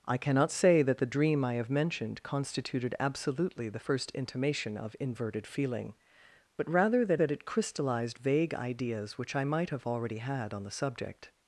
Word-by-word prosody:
"I 120 - +1
cannot 140 +3 +3
say 175 -2 +7
that 130 -3 +3
the 135 - +2
dream 145 +1 +3
I 125 - -1
have 120 0 -3
mentioned 140 -6 -1
constituted 135 -3 -3
absolutely 140 -1 -1
the 110 +2 -8
first 130 +2 -1
intimation 130 -4 -2
of 110 -1 -9
inverted 115 -5 -4
feeling, 120 -7 -3 0.6
but - - -3
rather 220 +8 +5
that 170 -4 +3
that 155 -2 +3
it 145 - -4
crystallized 125 - -1
vague 145 +4 +2
ideas 120 -5 -4
which 125 +2 -6
I 135 -1 +1
might 160 +5 0
have 140 -6 -6
already 120 -2 -3
had 125 -2 -5
on 100 -1 -7
the 100 - -11
subject. 135 +1 -6
135 Hz, 180 wpm, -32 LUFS, 120-145 Hz, 0.6 s, say